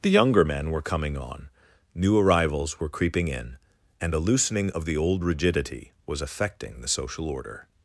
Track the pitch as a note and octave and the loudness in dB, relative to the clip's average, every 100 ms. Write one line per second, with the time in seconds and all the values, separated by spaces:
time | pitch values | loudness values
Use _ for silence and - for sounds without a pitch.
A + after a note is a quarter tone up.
0 | G2+ G2+ B2 G#2 D#2 C#2+ D2+ D#2+ - E2 | 4 4 6 6 4 2 -2 -4 -2 -2
1 | D2+ C#2+ B1 - C#2 _ _ _ _ E2+ | -2 -4 -8 -12 -16 _ _ _ _ 0
2 | F#2+ G#2+ F#2+ E2+ D#2+ D2 C#2+ - D#2 - | 4 6 6 6 4 0 -4 -4 -6 0
3 | F2 E2+ E2+ B1+ A#1+ B1+ _ _ _ _ | 0 0 -2 -4 -8 -16 _ _ _ _
4 | E2+ D#2 E2+ B2+ - G#2+ G2 E2+ D#2+ D2+ | -4 -2 2 2 0 -2 -2 -4 -4 0
5 | E2 F#2+ F2 D#2 F2 D#2+ C2+ A#1+ A1 _ | 0 0 -2 0 0 0 -4 -10 -16 _
6 | - D2 - - G#2 _ - B1 A#1+ - | -10 -8 -8 -6 -6 _ -14 -10 -6 -6
7 | C2 - D#2+ C2 G#1+ A1+ - _ | -6 -6 -6 -6 -10 -16 -20 _